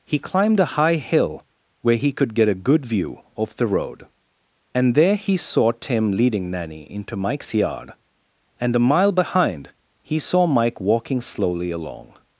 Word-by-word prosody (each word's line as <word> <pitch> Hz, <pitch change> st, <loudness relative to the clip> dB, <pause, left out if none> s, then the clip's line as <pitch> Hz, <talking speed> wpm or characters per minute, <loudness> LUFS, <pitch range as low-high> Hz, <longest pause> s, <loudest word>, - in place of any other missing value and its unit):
He 150 Hz, -3 st, -1 dB
climbed 205 Hz, +6 st, +1 dB
a 185 Hz, -, +2 dB
high 160 Hz, +3 st, +4 dB
hill 150 Hz, -6 st, -1 dB, 0.4 s
where 120 Hz, 0 st, +3 dB
he 145 Hz, +4 st, 0 dB
could 135 Hz, -4 st, -1 dB
get 110 Hz, -1 st, +4 dB
a 100 Hz, -, +1 dB
good 135 Hz, -, +1 dB
view 110 Hz, -6 st, -4 dB, 0.2 s
of -, -, -5 dB
the -, -, +1 dB
road -, -, -4 dB, 0.7 s
and 125 Hz, -1 st, +3 dB
there 175 Hz, +9 st, +5 dB
he 200 Hz, -2 st, -1 dB
saw 115 Hz, -9 st, +2 dB
Tim 110 Hz, -4 st, -1 dB
leading 105 Hz, -6 st, 0 dB
Nanny 80 Hz, -4 st, -7 dB
into 105 Hz, -1 st, -8 dB
Mike's 115 Hz, +6 st, -4 dB
yard, 105 Hz, -1 st, -2 dB, 0.7 s
and 120 Hz, 0 st, 0 dB
a -, -, +4 dB
mile 145 Hz, +12 st, +4 dB
behind 180 Hz, -, 0 dB, 0.3 s
he 155 Hz, -, -2 dB
saw 180 Hz, +4 st, +3 dB
Mike 120 Hz, -, 0 dB
walking 115 Hz, +5 st, 0 dB
slowly 90 Hz, -5 st, -2 dB
along. 85 Hz, -2 st, -9 dB
120 Hz, 170 wpm, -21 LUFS, 105-155 Hz, 0.7 s, there